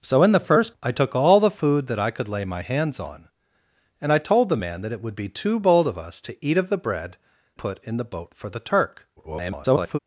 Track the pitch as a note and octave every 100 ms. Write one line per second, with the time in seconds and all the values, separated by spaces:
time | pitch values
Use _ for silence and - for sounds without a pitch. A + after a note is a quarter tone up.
0 | - C3+ F#3+ G3 - D3+ A3 _ C3 B2
1 | C3+ B2+ D3 G3+ G#3 G#3 D3+ D3 B2+ G#2
2 | G#2+ - G#2 G2+ F#2+ F2+ F2+ C3+ D#3 C3
3 | D#2+ D2+ E2+ _ _ _ _ _ _ _
4 | D3 D3+ - A3+ A3 C#3 F2 F2 G#2+ A2
5 | A2+ G#2 G2+ - G3+ A3+ F#3+ F3 D3+ F2
6 | E2 - - - C#3+ E3 F#3 G3 A#2+ F2
7 | F2 - _ _ _ - G#2 F#2+ - A#2
8 | A2+ E2+ F2 - G#2 A2+ - G3 - -
9 | _ _ - D#2 F2+ G2 - C3 F2 -